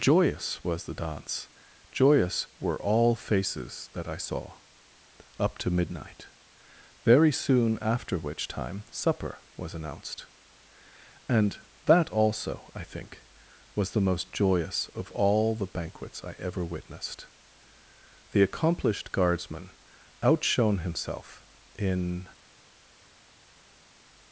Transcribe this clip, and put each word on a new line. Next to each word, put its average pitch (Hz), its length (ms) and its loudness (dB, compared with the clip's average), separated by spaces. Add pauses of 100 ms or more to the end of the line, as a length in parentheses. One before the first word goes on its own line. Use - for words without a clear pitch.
Joyous 135 600 2
was 85 220 -2
the 80 100 -8
dance, - 520 -8 (440)
joyous 127 560 4 (120)
were 85 220 -2
all 117 320 4
faces - 800 -4
that 85 140 -6
I 80 100 -6
saw, - 360 -6 (840)
up 101 200 0
to - 100 -2
midnight, 87 600 -2 (760)
very 147 280 6
soon 117 520 2
after 110 340 -2
which 76 300 -6
time 85 420 -6
supper - 520 -4 (140)
was 82 200 -8
announced; 78 500 -10 (1040)
and 107 300 2 (260)
that 170 240 6
also, 107 640 0
I - 80 -10
think, - 420 -12 (520)
was 98 160 0
the 98 160 2
most 92 240 0
joyous 95 560 2
of - 240 -10
all 110 440 2
the 107 180 -6
banquets - 500 -8
I 90 160 -10
ever 90 260 -4
witnessed. - 640 -10 (1040)
The 104 100 4
accomplished 135 680 0
guardsman 87 580 0 (540)
outshone 120 560 2
himself - 680 -8 (320)
in 90 500 -2 (2000)